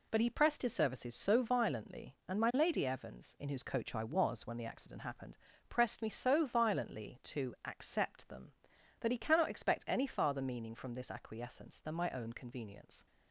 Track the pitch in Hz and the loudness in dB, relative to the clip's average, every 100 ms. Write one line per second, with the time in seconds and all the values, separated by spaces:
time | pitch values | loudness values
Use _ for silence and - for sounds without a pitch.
0 | _ 214 233 - 302 - 240 - 143 131 | _ 2 2 4 4 4 2 4 2 0
1 | 120 - - 233 226 247 214 120 - - | 0 2 6 4 4 2 2 0 -4 -10
2 | 123 - - 196 226 254 339 - 135 131 | -12 -14 -4 0 2 4 2 2 0 -2
3 | 104 120 - - 139 135 - 131 - 113 | -6 -12 -14 -8 -4 -4 -2 -2 -2 -4
4 | 113 170 131 117 - 117 113 - - 120 | 0 2 2 0 -4 -4 -6 -6 -10 -8
5 | 123 - 110 110 - - _ - 233 - | -8 -8 -12 -14 -20 -20 _ 0 4 4
6 | 220 - 254 294 285 240 226 160 113 113 | 2 2 4 4 4 4 4 2 -2 -6
7 | 107 123 - 151 131 - - - - - | -10 -10 -6 -2 -2 -4 -10 -2 0 2
8 | - - - 65 143 _ _ _ _ _ | 0 -4 -12 -12 -14 _ _ _ _ _
9 | 226 240 - 330 - - - - - 202 | -2 -2 2 4 4 0 0 0 0 0
10 | 269 - 156 135 131 123 113 113 127 120 | 0 2 2 2 -2 -2 -6 -8 -6 -4
11 | 123 104 - 113 120 - - - 156 165 | -6 -8 -8 -8 -6 -8 -10 -8 -6 -2
12 | 175 131 117 117 123 123 107 104 - - | -2 -2 -6 -8 -8 -8 -8 -12 -14 -14
13 | - _ _ | -16 _ _